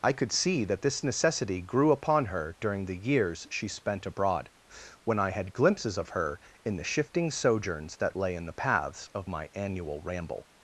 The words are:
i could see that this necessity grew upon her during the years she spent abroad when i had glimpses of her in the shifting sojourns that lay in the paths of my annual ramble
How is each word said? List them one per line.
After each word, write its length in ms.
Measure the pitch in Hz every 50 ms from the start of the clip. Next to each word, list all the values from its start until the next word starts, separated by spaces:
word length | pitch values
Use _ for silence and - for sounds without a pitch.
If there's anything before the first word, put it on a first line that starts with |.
| -
i 100 | 123 135
could 180 | - 139 113
see 320 | - - - 175 185 143 107
that 160 | 92 101 92
this 220 | - 139 135 - -
necessity 580 | 139 117 - - 165 160 - 127 101 92 92
grew 300 | 90 90 - 127 143 156
upon 340 | 143 - - - 151 151 135
her 320 | 101 92 87 76 80 87 _
during 260 | - 107 101 98 98
the 120 | 90 92
years 480 | 90 101 123 143 131 104 87 85 - - -
she 160 | - - 113
spent 400 | 101 - - - 107 104 95 -
abroad 420 | 98 - - 98 98 90 73 64 - _ - _ - - - - - - - _
when 160 | 113 113 107
i 100 | 98 95
had 240 | 92 104 92 95 -
glimpses 420 | - 135 180 208 - - 113 95
of 140 | 101 - -
her 300 | - 98 82 73 71 - - - - - -
in 120 | 117 101
the 60 | 82 -
shifting 460 | - - 156 147 - - 175 170 160
sojourns 680 | - - - 131 113 110 - 101 82 78 78 87 -
that 180 | - 104 87 -
lay 180 | 92 98 92 90
in 120 | 85 85
the 60 | 82
paths 580 | - - - 135 120 87 71 71 - - - - -
of 140 | 101 92
my 220 | 98 90 78 76 73 -
annual 460 | 98 101 98 95 90 85 73 73 76
ramble 480 | - 85 90 87 85 71 62 50 - _ _ _